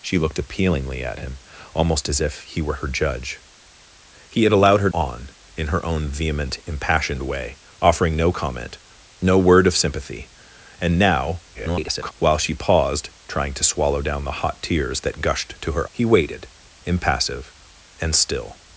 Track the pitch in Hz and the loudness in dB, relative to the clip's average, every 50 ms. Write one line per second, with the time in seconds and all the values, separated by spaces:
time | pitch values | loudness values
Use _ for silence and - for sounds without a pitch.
0 | - - - 87 78 76 - - 69 - - - 95 92 82 69 65 65 65 64 | -4 -2 0 0 0 0 -2 -6 -8 -6 -4 0 0 0 0 0 -2 -6 -8 -6
1 | 64 62 - - - 64 65 - - - - - - - - 80 82 82 80 78 | -8 -8 -8 -8 -10 -10 -12 -12 -16 -20 -20 -20 -20 -6 -2 0 2 2 0 0
2 | - - 71 71 80 73 - - - - - 87 76 73 73 69 - 69 65 - | 0 -2 -2 0 -2 -2 -4 -8 -18 -8 -6 -4 -2 -2 -4 -4 -4 -6 -2 -2
3 | 80 73 65 60 64 - - - - - - _ - - - - - - - - | -2 -2 -2 -4 -8 -10 -12 -14 -18 -20 -20 _ -20 -20 -20 -20 -20 -20 -20 -20
4 | - - - - - - - 113 110 104 104 98 101 98 101 101 101 98 - 85 | -20 -20 -20 -20 -20 -6 0 2 4 4 6 6 6 6 6 4 2 0 0 0
5 | 78 65 60 60 65 69 - _ - - - - 80 76 90 85 - 85 82 78 | -2 -2 -4 -10 -14 -16 -18 _ -20 -14 -8 -6 -4 -2 -2 -2 0 -2 -2 -2
6 | 76 71 67 73 82 78 73 73 73 65 - - - - 78 71 - - 82 78 | -2 -4 -4 -2 -2 -2 -2 -2 -4 -4 -6 -10 -8 -8 -8 -6 -2 0 0 0
7 | - - 73 65 65 65 69 67 64 53 - - - - - - - 87 82 - | 0 -2 -4 -4 -4 -6 -6 -6 -8 -10 -12 -16 -20 -20 -6 4 4 4 4 4
8 | 90 82 78 78 82 87 90 - 95 71 62 58 57 - - - - - - - | 2 2 2 2 2 2 2 0 -6 -6 -6 -8 -10 -12 -14 -18 -20 -20 -20 -20
9 | - - - - 90 92 92 95 92 90 90 90 92 92 - - - 78 67 67 | -20 -20 -8 -2 2 4 4 6 8 8 8 8 8 6 2 2 -2 -2 -4 -6
10 | - - 57 57 - - - - - - - - - - - - 92 87 85 87 | -10 -10 -14 -14 -14 -18 -20 -20 -20 -20 -20 -20 -20 -20 -10 -4 -2 0 2 4
11 | 101 95 85 65 65 78 90 87 - - - - - 80 87 82 - - - - | 4 4 4 2 0 -4 -6 -8 -10 -18 -14 -10 -6 -4 -4 -4 -4 -6 -6 -6
12 | - - - - 82 78 76 76 - - 78 76 - - 95 82 69 69 71 69 | -8 -10 -4 0 2 2 2 2 0 -4 -4 -4 2 4 4 4 4 2 -2 -4
13 | - - - - - - - 73 69 71 71 - - - - 87 76 71 71 71 | -6 -10 -20 -20 -16 -8 -6 -6 -4 -4 -4 0 0 0 2 2 0 2 0 0
14 | 71 73 73 71 71 67 67 - - 78 - - - - 87 78 69 62 69 - | -2 -2 -4 -4 -6 -6 -6 -4 -4 -4 -4 -6 -4 -2 -2 0 0 -2 -6 -4
15 | - - - 76 78 85 69 - - - - - - - 76 80 - - - - | -6 -6 -6 -2 -2 -2 -2 -2 -6 -10 -12 -8 -6 -4 -4 -4 -4 -6 -2 -2
16 | 120 113 113 95 73 - 57 - - - - - - - - - - - 90 87 | 4 6 6 6 4 2 -6 -12 -14 -20 -20 -20 -20 -20 -20 -12 -4 -2 -2 0
17 | - - 67 62 - - 64 64 - - - - - - - - - - - - | 0 0 0 0 -2 -4 -6 -8 -12 -14 -20 -20 -20 -20 -20 -20 -20 -20 -8 -4
18 | 80 80 78 - - - - 62 53 50 - - - - - | -4 0 0 0 0 0 -2 -6 -6 -8 -14 -18 -20 -20 -20